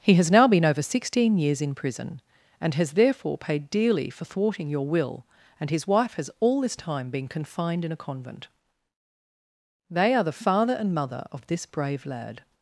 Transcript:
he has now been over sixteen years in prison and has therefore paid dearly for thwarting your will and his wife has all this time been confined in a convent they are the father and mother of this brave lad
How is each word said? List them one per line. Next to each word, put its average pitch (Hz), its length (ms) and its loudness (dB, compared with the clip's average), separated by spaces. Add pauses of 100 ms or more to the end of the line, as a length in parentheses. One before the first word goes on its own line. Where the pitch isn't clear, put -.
he 196 140 6
has 170 160 4
now 233 160 8
been 180 180 6
over 151 160 2
sixteen 233 560 0
years 147 240 0
in 143 140 -4
prison - 460 -8 (380)
and 160 140 -2
has 147 200 0
therefore 202 440 2
paid 147 320 -4
dearly 208 400 0
for - 160 -12
thwarting 190 460 -4
your 143 180 -2
will 147 400 -2 (320)
and 147 100 -4
his 156 200 -2
wife 214 260 2
has - 160 -6 (100)
all 262 220 2
this 254 140 -4
time 135 340 -6
been 135 180 -6
confined 170 560 -4
in 165 80 -6
a 160 60 -6
convent 131 500 -12 (1400)
they 185 240 2
are 233 100 2
the 156 80 -2
father 214 420 0
and 202 200 -2
mother 131 380 -4
of 135 160 -12
this 165 180 -6
brave 143 400 -4
lad 113 380 -10 (180)